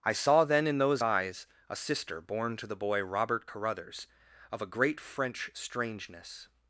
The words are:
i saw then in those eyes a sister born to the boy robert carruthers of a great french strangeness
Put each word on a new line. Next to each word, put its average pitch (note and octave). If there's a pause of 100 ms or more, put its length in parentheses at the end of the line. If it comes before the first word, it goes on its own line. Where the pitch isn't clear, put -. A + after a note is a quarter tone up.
i A2
saw D3+
then D3
in D3
those C3+
eyes F#2+ (220)
a G#2
sister -
born A2
to A2
the G#2
boy G2+
robert G#2+
carruthers G2+ (440)
of A2
a G#2
great B2+
french -
strangeness G#2 (220)